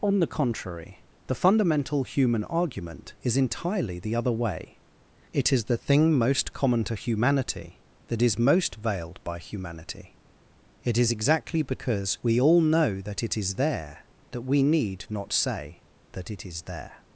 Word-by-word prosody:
On 200 Hz, -1 st, +3 dB
the 170 Hz, -, 0 dB
contrary, 100 Hz, -, -4 dB, 0.2 s
the -, -, -2 dB
fundamental 155 Hz, -8 st, +3 dB
human 120 Hz, -6 st, +1 dB
argument 125 Hz, -, -4 dB
is 125 Hz, +1 st, +1 dB
entirely 130 Hz, -, -1 dB
the 110 Hz, +5 st, -4 dB
other 120 Hz, +1 st, +1 dB
way. 115 Hz, -3 st, -4 dB, 0.5 s
It 140 Hz, -, +2 dB
is 120 Hz, -5 st, +2 dB
the 120 Hz, -, +1 dB
thing 150 Hz, +4 st, +4 dB
most 130 Hz, +2 st, +2 dB
common 120 Hz, -4 st, +1 dB
to 115 Hz, -, -3 dB
humanity 120 Hz, +5 st, -1 dB, 0.2 s
that 115 Hz, -1 st, -3 dB
is 120 Hz, -3 st, +3 dB
most 140 Hz, +8 st, +3 dB
veiled 95 Hz, -6 st, -4 dB
by 85 Hz, 0 st, -5 dB
humanity. 85 Hz, -2 st, -10 dB, 0.7 s
It 120 Hz, -2 st, 0 dB
is 120 Hz, -1 st, +4 dB
exactly 155 Hz, +8 st, +1 dB
because 120 Hz, -8 st, -2 dB
we 120 Hz, 0 st, +3 dB
all 165 Hz, +5 st, +7 dB
know 155 Hz, -10 st, +3 dB
that 100 Hz, +1 st, -5 dB
it 115 Hz, -1 st, -2 dB
is 95 Hz, -2 st, -1 dB
there 100 Hz, -, -3 dB, 0.2 s
that 120 Hz, -, -6 dB
we 135 Hz, +3 st, +2 dB
need 115 Hz, -, +1 dB
not 105 Hz, -2 st, -5 dB
say -, -, -1 dB, 0.3 s
that 95 Hz, +3 st, -8 dB
it 100 Hz, -2 st, -9 dB
is 85 Hz, -2 st, -8 dB
there. -, -, -11 dB
120 Hz, 160 wpm, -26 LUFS, 100-145 Hz, 0.7 s, all